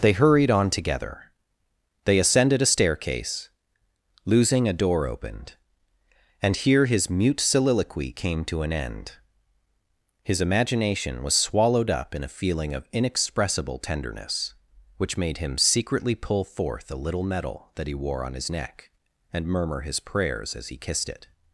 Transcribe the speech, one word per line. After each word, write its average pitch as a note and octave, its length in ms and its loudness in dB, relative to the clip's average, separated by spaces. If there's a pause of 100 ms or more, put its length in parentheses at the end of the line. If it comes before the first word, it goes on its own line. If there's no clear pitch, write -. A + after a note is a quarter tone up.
They G#2+ 120 6
hurried C#3+ 360 6
on G2 220 4
together; C#2 600 -6 (720)
they G2+ 120 4
ascended B2+ 420 4
a C3 60 2
staircase; - 840 0 (760)
losing A#2+ 420 4
a G2 60 0
door F2 320 0
opened. A1 480 -10 (880)
And G2 140 2
here C3+ 300 4
his A#2+ 220 2
mute G2+ 320 2
soliloquy A#2 720 0
came E2 340 -4
to D#2+ 180 -4
an D#2 100 -2
end; A#1 380 -6 (1120)
his F#2 180 -2
imagination G2+ 800 0
was C#2 140 0
swallowed A2+ 560 2
up C2+ 240 -4
in C#2+ 80 -6
a C2+ 40 -8
feeling D#2+ 460 -4
of C2 180 -8
inexpressible G2+ 840 -2
tenderness, B1 800 -6 (420)
which - 200 -4
made E2 200 -2
him C#2 220 -4
secretly A#2+ 560 2
pull G2+ 280 -2
forth C#2+ 460 -6
a - 60 -8
little E2 280 -4
medal F#2 520 -4
that D#2 100 -6
he D2 80 -6
wore C#2 320 -4
on C2 80 -8
his C2 180 -6
neck, - 420 -8 (420)
and E2+ 140 -4
murmur E2 340 0
his D2 180 -6
prayers C#2 560 -4
as A#1 140 -12
he C2 80 -12
kissed - 320 -6
it. - 180 -16 (260)